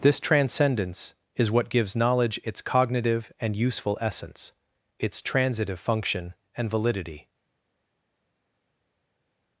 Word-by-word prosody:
This 140 +1 +6
transcendence 130 - +2 0.2
is 110 -3 +2
what 120 +1 +2
gives 115 -5 +1
knowledge 120 -1 +2
its 110 - -3
cognitive 120 -3 +1
and 110 -2 -2
useful 110 -3 0
essence, 110 -3 -2 0.5
its - - 0
transitive 110 -8 0
function 95 -4 -2 0.2
and 120 -3 -3
validity. 100 -9 -2
115 Hz, 100 wpm, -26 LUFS, 105-125 Hz, 0.5 s, This